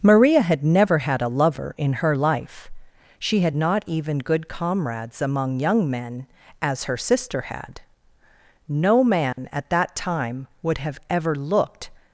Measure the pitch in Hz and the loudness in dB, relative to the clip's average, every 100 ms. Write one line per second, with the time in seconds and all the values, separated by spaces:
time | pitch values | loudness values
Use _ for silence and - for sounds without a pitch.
0 | 202 214 269 311 175 151 151 175 208 165 | 8 8 8 6 4 2 4 4 4 2
1 | 131 131 120 127 160 143 139 - 143 127 | 0 -2 -2 2 2 0 -10 -4 -2 0
2 | 165 139 151 147 - - - - - _ | 0 2 0 0 -6 -18 -14 -16 -16 _
3 | _ _ - 214 175 143 160 208 - 160 | _ _ -2 0 2 0 0 0 -2 -4
4 | 151 143 131 160 160 - 170 196 139 113 | -2 -4 0 -2 -2 -6 -2 -2 -4 -6
5 | 117 - 139 139 135 131 151 226 156 123 | -10 -4 -2 0 -2 0 0 2 0 -4
6 | 120 123 131 _ - - 151 131 - 123 | -6 -12 -14 _ -20 -6 -4 -4 -4 -6
7 | - 254 - 139 - - - - - _ | 0 0 0 -8 -6 -12 -12 -18 -20 _
8 | _ _ _ _ _ _ - 147 180 240 | _ _ _ _ _ _ -6 -2 2 4
9 | 247 185 135 127 127 147 - 170 180 - | 4 2 0 -4 -8 -8 -2 0 0 -4
10 | - 170 117 127 131 _ 165 156 147 135 | -4 -4 -4 -6 -12 _ -4 -2 -6 -10
11 | - 175 160 143 143 202 - - - - | -4 -2 0 -4 0 0 0 -6 -18 -18
12 | _ | _